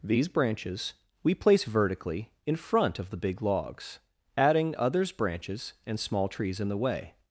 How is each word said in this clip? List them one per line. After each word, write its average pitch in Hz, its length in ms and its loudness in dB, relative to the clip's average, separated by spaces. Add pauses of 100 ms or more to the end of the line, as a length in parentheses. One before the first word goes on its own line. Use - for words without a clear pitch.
These 110 240 2
branches 110 640 -2 (300)
we 180 120 4
place 196 280 6
vertically 98 720 0 (120)
in 151 100 0
front 165 420 0
of 92 140 -8
the 101 60 -8
big 95 240 -2
logs, - 580 -2 (360)
adding 156 420 2
others 175 340 0
branches 95 640 -4 (120)
and 110 140 -4
small 98 280 -2
trees 95 320 -4
in 101 100 -2
the 101 80 -2
way. 107 360 -4 (160)